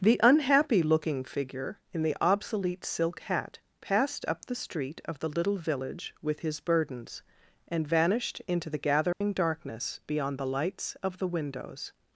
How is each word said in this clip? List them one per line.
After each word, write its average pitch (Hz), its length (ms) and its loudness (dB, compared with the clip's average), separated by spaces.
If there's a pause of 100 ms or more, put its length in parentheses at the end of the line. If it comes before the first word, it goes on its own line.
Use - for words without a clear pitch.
The 226 200 6
unhappy 262 580 6
looking 156 420 2
figure 135 560 -6 (140)
in 165 80 -2
the 160 180 0
obsolete 185 640 0
silk - 360 -2
hat - 400 -4 (220)
passed - 460 0
up - 180 -4
the 247 120 -4
street 143 480 -6
of 160 140 -6
the 160 100 -2
little 170 280 0
village 143 680 -4
with 151 160 -2
his 156 200 -4
burdens, 135 640 -2 (460)
and 160 200 -2
vanished 170 600 2
into 170 240 -2
the 147 100 -4
gathering 156 500 2
darkness 156 760 -2
beyond 139 320 -2
the 135 100 -2
lights 143 540 -4
of 185 160 -4
the 185 80 -2
windows. 151 680 -6 (220)